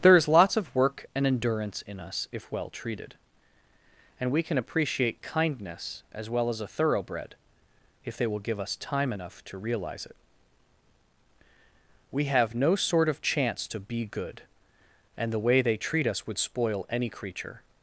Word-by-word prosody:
There 185 0 +12
is 165 -4 +7
lots 175 +7 +8
of 200 -7 -1
work 135 +1 +2
and 135 0 +2
endurance 115 -5 0
in 100 -1 -10
us, 90 - -4
if - - -9
well - - -4
treated; - - -8 1.1
and 125 0 -1
we 155 +4 +3
can 165 -3 -2
appreciate 130 -2 0
kindness 135 - -3
as 110 0 -8
well 120 +1 0
as 115 -2 -3
a 110 - -4
thoroughbred, - - -1 0.7
if - - -8
they 120 - +1
will 105 -2 -2
give 105 +1 -4
us 100 0 -2
time 140 -3 -1
enough 95 -4 -9
to 95 - -10
realize 110 +2 -4
it. - - -19 2.0
We 145 +2 +1
have 120 -5 +3
no 150 +10 +4
sort 165 -4 +4
of 150 - -2
chance 135 -8 +1
to 110 - -4
be 115 +3 -4
good, 105 - -8 0.7
and 115 0 -2
the 110 0 -2
way 125 +2 +7
they 115 -3 +2
treat 160 +8 0
us 95 -2 -1
would 110 -3 -4
spoil 110 -6 0
any 120 0 -1
creature." 100 -4 -9
120 Hz, 170 wpm, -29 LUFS, 110-140 Hz, 2.0 s, There